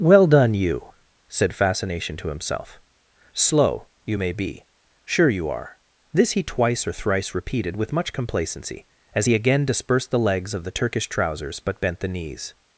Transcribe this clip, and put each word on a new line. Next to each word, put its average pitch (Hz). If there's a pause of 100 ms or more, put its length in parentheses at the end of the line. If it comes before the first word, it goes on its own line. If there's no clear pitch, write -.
'Well 190
done 139
you!' 87 (320)
said 95
Fascination 92
to 82
himself. - (540)
'Slow, 120 (160)
you 107
may 92
be; 90 (400)
sure, 165
you 87
are!' 62 (340)
This 208
he 196
twice 120
or 87
thrice 98
repeated 92
with 110
much 170
complacency, - (300)
as 107
he 117
again 127
dispersed 131
the 131
legs 101
of 87
the 90
Turkish 117
trousers 73
but -
bent 87
the 95
knees. 87 (220)